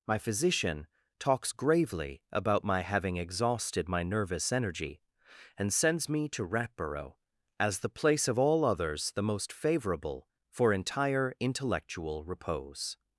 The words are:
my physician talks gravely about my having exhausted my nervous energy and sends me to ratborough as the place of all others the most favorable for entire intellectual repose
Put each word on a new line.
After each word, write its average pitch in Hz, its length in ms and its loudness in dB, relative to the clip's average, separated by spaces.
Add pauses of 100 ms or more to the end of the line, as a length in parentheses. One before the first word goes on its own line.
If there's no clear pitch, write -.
my 110 100 2
physician 107 720 0 (300)
talks - 340 0
gravely 113 680 0 (100)
about 104 320 2
my 95 180 2
having 92 360 0
exhausted 92 720 -2
my 87 140 0
nervous 90 500 -2
energy 85 500 -4 (560)
and 98 140 0
sends 165 360 2
me 151 220 0
to - 160 -4
ratborough 82 720 -4 (440)
as 101 200 2
the - 100 -4
place - 380 2
of 117 100 2
all 151 260 4
others 82 480 0
the 101 100 -2
most 104 300 -2
favorable 87 760 -2 (220)
for 117 220 4
entire 135 680 0
intellectual 85 840 -2
repose 73 760 -6 (200)